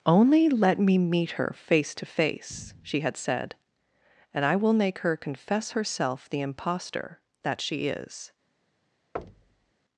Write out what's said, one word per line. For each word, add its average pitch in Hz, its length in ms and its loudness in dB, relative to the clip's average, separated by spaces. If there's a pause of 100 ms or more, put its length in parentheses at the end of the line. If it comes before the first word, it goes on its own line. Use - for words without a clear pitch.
"Only 269 440 6
let 214 300 2
me 190 180 6
meet 175 340 2
her - 240 -4
face - 400 0
to - 120 -10
face" - 760 -4
(she - 200 -4
had 143 140 -4
said), 123 380 -4 (800)
"and 143 100 0
I 143 120 2
will 220 180 2
make 202 260 0
her 165 160 0
confess 202 580 -6
herself 147 540 -4
the 143 140 -4
impostor 165 800 -8 (220)
that - 180 -4
she 143 260 -6
is!" - 440 -10 (1700)